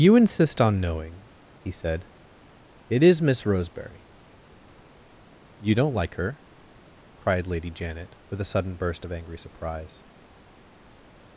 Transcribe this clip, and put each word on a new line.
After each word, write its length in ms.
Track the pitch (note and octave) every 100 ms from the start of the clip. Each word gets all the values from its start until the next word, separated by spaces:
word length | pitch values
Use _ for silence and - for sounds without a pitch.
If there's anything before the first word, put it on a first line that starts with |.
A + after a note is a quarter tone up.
"You 140 | E3+
insist 440 | A#3+ A3 - A#2+ -
on 220 | A2+ G2
knowing?" 440 | F2+ D#2+ D#2+ F2+ G2 - - -
he 120 | F#2+
said. 360 | - E2 E2 - - - - - - - - -
"It 140 | B2
is 180 | E3+ E3
Miss 240 | D#3 A#2+
Roseberry." 640 | G#2 F#2+ E2+ - - - - - - - - - - - - - - - - - - -
"You 160 | G#2
don't 180 | G#2+ D3
like 220 | A2+ E2+
her?" 260 | - F#2 C#3+ - - - - - - - -
cried 280 | - F#2
Lady 240 | F2+ F2 F2
Janet, 460 | E2 E2+ D#2+ F2 - -
with 140 | G2
a 100 | G2
sudden 260 | G2+ F#2 F2
burst 280 | F2+ E2
of 80 | F2
angry 260 | E2+ E2 E2
surprise. 680 | - - E2 D#2+ D#2 - - - - - - - - - - - - - -